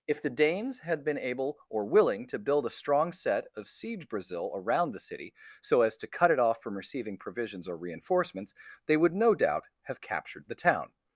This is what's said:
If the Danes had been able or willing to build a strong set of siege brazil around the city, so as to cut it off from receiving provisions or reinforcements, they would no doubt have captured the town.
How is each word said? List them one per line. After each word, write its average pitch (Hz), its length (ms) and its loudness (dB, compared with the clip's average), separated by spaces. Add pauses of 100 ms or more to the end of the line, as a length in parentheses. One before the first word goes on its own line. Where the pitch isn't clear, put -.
If 147 140 0
the 143 100 -2
Danes 175 480 0
had 160 240 -4
been 143 160 -2
able 131 400 -4 (100)
or 107 160 0
willing 127 420 4
to 127 120 -6
build 135 260 2
a 110 100 -4
strong 147 360 2
set 113 340 0 (100)
of 107 140 -12
siege 214 400 -8
brazil 90 460 -4
around 123 360 0
the 92 80 -10
city, - 360 -10 (260)
so 127 220 4
as 110 140 2
to - 100 -8
cut 170 240 4
it 143 80 4
off 113 240 2
from 104 120 -6
receiving 104 440 -8
provisions 101 480 -8
or 87 100 -6
reinforcements, 92 800 -4 (320)
they 156 100 4
would 165 160 4
no 214 220 4
doubt 78 320 2 (160)
have - 180 -8
captured - 460 -6
the - 80 -8
town. 117 380 0 (220)